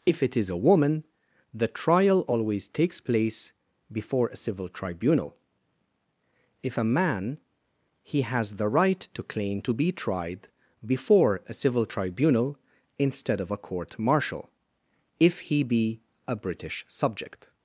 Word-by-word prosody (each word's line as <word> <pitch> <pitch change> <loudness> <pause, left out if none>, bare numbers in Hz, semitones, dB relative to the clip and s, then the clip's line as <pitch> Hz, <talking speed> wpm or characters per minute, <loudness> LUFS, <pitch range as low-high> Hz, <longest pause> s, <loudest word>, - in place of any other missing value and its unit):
If 165 -4 +3
it 130 0 0
is 110 -5 +1
a 90 - -3
woman, 155 - +5 0.5
the 115 0 0
trial 185 - +4
always 110 -4 -1
takes 170 +3 0
place 110 -2 -1 0.4
before 115 +3 -1
a - - -13
civil 95 -5 -5
tribunal; 90 -2 -1 1.3
if 130 -2 -5
a 115 - +1
man, 130 - 0 0.6
he 145 - -1
has 115 -4 -2
the 105 +1 -1
right 190 - +3
to - - -8
claim 100 -2 -4
to 125 +3 -1
be 150 +10 +1
tried 90 - -5 0.4
before 130 - +4
a - - -6
civil 125 -5 +1
tribunal 120 - +1 0.4
instead 135 -7 0
of 95 - -5
a 105 - -1
court 90 -4 -9
martial, 135 +6 0 0.7
if 170 +2 +5
he 145 -1 +1
be 115 -3 0 0.3
a - - -1
British - - -7
subject. - - -4
120 Hz, 140 wpm, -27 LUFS, 105-145 Hz, 1.3 s, woman